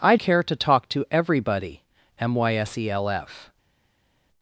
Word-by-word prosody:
I 215 +5 +8
care 175 -5 +2
to 160 - -2
talk 135 -5 +3
to 140 -1 -1
everybody, 130 - -1 0.4
MYSELF. 110 -3 -3
120 Hz, 95 wpm, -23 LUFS, 105-160 Hz, 0.4 s, I